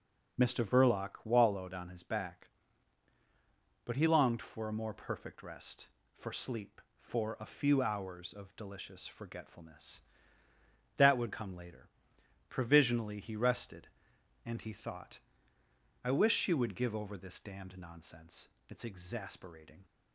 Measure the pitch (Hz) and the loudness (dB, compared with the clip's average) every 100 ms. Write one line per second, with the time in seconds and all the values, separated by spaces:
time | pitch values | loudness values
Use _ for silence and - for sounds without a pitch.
0 | _ _ _ - 123 - 110 127 131 101 | _ _ _ 0 2 2 4 6 6 4
1 | 98 - 110 120 113 98 92 90 90 90 | -2 -8 4 6 6 4 -4 -6 -8 -12
2 | - 107 90 90 - _ _ _ _ _ | -4 -2 -2 -10 -20 _ _ _ _ _
3 | _ _ _ _ _ _ _ _ - 120 | _ _ _ _ _ _ _ _ -6 2
4 | 160 160 127 117 - - 107 107 110 - | 6 6 6 2 -4 -6 -4 -2 -4 -6
5 | - 104 95 - 90 80 - - - _ | -4 -4 -4 -12 -14 -10 -12 -12 -16 _
6 | _ - - - - 117 98 - _ _ | _ -10 -8 -4 -4 -4 -6 -16 _ _
7 | - 120 107 113 110 - 143 143 117 104 | -4 -2 0 -4 -10 -2 4 4 4 0
8 | 95 87 87 104 98 - 101 98 - 95 | -4 -8 -10 -10 -12 -10 -10 -8 -10 -10
9 | - - 95 90 80 - 82 78 - - | -12 -10 -10 -10 -12 -16 -18 -12 -12 -12
10 | _ _ _ _ _ _ _ _ _ - | _ _ _ _ _ _ _ _ _ 6
11 | 139 127 117 - 98 90 87 69 - _ | 6 6 -2 -4 -6 -8 -12 -14 -20 _
12 | _ _ _ _ _ - 120 147 120 120 | _ _ _ _ _ -4 6 8 8 2
13 | 107 104 107 107 123 120 - 87 - _ | 0 -6 -6 2 2 2 -4 -12 -18 _
14 | _ _ _ _ 120 117 110 104 - 90 | _ _ _ _ -8 -6 -6 -8 -8 -8
15 | - - _ _ _ _ _ _ _ _ | -12 -18 _ _ _ _ _ _ _ _
16 | 127 139 220 - - 156 117 92 120 107 | 0 4 4 4 2 2 2 2 0 0
17 | 104 98 92 - 104 98 95 92 87 85 | -4 -6 -8 -8 -8 -8 -10 -10 -12 -12
18 | - 82 82 - - _ - - 117 92 | -12 -14 -12 -14 -14 _ -14 -8 -8 -6
19 | 87 117 95 - 90 80 78 98 98 _ | -6 -6 -6 -10 -12 -14 -18 -20 -20 _
20 | _ | _